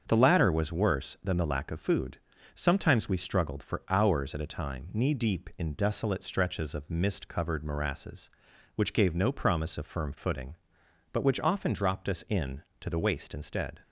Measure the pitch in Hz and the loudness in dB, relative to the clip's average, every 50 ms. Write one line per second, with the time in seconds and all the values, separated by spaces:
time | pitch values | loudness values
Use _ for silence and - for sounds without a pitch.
0 | _ - 123 113 123 143 175 180 135 95 78 80 78 78 85 82 101 98 76 67 | _ 4 4 6 6 6 6 6 6 4 4 2 0 0 0 2 2 2 2 0
1 | - - - _ - 95 90 87 85 76 69 67 69 - 80 78 - - 170 117 | -2 -6 -10 _ -2 0 0 2 2 0 0 -2 -2 -4 -8 -6 -2 0 0 0
2 | 67 64 - - _ _ _ _ - - _ - - 175 180 196 - 170 135 113 | 0 -4 -8 -14 _ _ _ _ -20 -16 _ 0 2 2 2 4 4 2 2 2
3 | - - 95 90 - - - 95 82 71 69 69 - - - - _ - 95 98 | 2 0 -2 -2 -2 0 0 0 0 0 -4 -8 -6 -6 -6 -6 _ 0 2 4
4 | 107 104 82 71 69 67 - 76 76 76 - - 82 69 65 64 69 85 - 107 | 4 4 4 2 0 -4 -4 -6 -6 -6 -6 -6 -6 -4 -6 -8 -10 -6 -2 0
5 | 123 143 151 117 123 110 95 82 - - - - 85 78 71 - 101 104 104 - | 0 0 0 0 0 0 0 0 -4 -12 -6 -4 -4 -4 0 0 0 0 0 0
6 | - 107 95 - - - - 98 92 87 - - 80 71 - 76 71 - 80 82 | 0 -2 -2 -2 -4 -4 0 0 0 0 0 -4 -4 -4 -4 -6 -6 -2 0 0
7 | 90 101 - - - _ - 90 82 82 80 76 76 76 73 73 73 73 69 - | 2 2 0 -2 -6 _ -4 -4 -2 -2 -2 -4 -2 -4 -4 -2 -2 -4 -4 -6
8 | - - - - - - _ _ _ _ - - - _ _ - 107 - - - | -10 -10 -12 -14 -16 -18 _ _ _ _ -20 -20 -20 _ _ -2 -2 0 4 4
9 | 104 90 80 87 95 120 147 - - 110 87 80 78 78 - - 78 - - 87 | 4 4 4 2 2 2 0 0 0 2 2 2 0 -2 -4 -6 -8 -6 -6 -4
10 | 78 71 69 - - 92 78 67 64 65 80 _ _ _ _ _ _ _ _ _ | -4 -4 -6 -4 -4 -4 -2 -2 -6 -12 -14 _ _ _ _ _ _ _ _ _
11 | _ _ - 117 139 135 127 - - 160 101 98 - - 104 - 101 92 95 92 | _ _ -4 2 2 2 2 2 0 0 -2 0 -2 -4 -2 0 0 0 0 0
12 | _ - 92 - - - 107 92 73 67 67 71 - _ _ _ - 85 82 82 | _ -4 -4 -4 -2 -2 0 0 0 -2 -6 -8 -12 _ _ _ -6 -2 -2 0
13 | 92 107 87 - - - - 76 73 - - 95 78 67 71 - - _ | 0 0 0 -2 -6 -8 -8 -8 -8 -6 -4 -6 -6 -6 -8 -16 -20 _